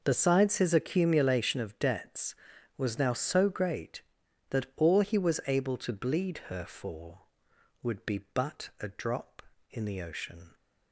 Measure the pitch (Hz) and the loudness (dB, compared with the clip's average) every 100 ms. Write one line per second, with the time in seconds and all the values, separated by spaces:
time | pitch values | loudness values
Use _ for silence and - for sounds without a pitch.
0 | - 131 180 180 208 - 180 160 - 180 | 2 2 4 6 4 4 4 2 2 2
1 | 170 160 135 127 - 135 110 - 139 107 | 4 6 4 2 0 -4 -6 0 0 0
2 | - - - - - - _ - 131 120 | -6 -12 -12 -12 -20 -20 _ -4 -4 0
3 | 135 120 - 185 202 - 180 113 - - | 0 0 0 2 2 0 -2 -2 -8 -16
4 | _ _ _ _ _ 135 - - 160 190 | _ _ _ _ _ -2 -2 2 4 4
5 | 202 214 180 156 - 135 135 127 - 104 | 2 0 0 -2 0 -2 -2 -4 -6 -4
6 | 123 160 190 - - 92 85 - 98 80 | -2 0 -2 -8 -8 -8 -8 -10 -10 -10
7 | 82 87 _ _ _ _ _ _ 120 104 | -14 -18 _ _ _ _ _ _ -6 -6
8 | - 101 _ - 139 - - _ 101 - | -4 -6 _ -4 -4 -8 -18 _ -10 -6
9 | 117 123 - - - _ _ 117 104 95 | -4 -4 -8 -20 -20 _ _ -6 -6 -6
10 | 85 - - 85 85 _ _ _ _ | -8 -10 -12 -14 -20 _ _ _ _